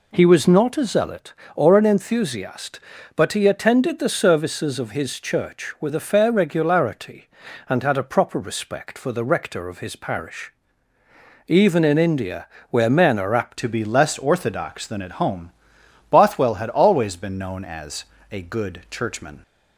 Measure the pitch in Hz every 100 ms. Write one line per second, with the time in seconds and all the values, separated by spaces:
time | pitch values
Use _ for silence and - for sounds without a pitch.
0 | _ - 175 175 - 180 240 311 233 160
1 | 98 85 - _ - - 156 202 214 202
2 | - 233 180 120 92 - - - - -
3 | - - 151 208 202 196 220 247 269 320
4 | 262 - 196 160 156 - 151 127 113 104
5 | 135 - - 160 98 - - - 151 151
6 | - 208 226 226 156 165 160 180 120 90
7 | - - _ _ - - - 127 139 139
8 | 131 - 175 147 104 - - 71 - -
9 | 135 117 117 165 - 98 87 92 107 -
10 | - 107 82 - - _ _ _ _ _
11 | _ _ - _ - 170 208 170 156 147
12 | 170 147 95 87 - - _ 123 113 147
13 | 175 107 95 117 - - 120 113 107 123
14 | 151 - 135 175 117 90 80 - - 104
15 | 92 - 170 92 85 _ _ _ _ _
16 | _ 151 208 - 127 104 113 143 190 165
17 | 107 90 101 95 95 95 92 80 73 -
18 | - _ _ 101 85 117 98 85 - -
19 | 117 - 80 71 _ _ _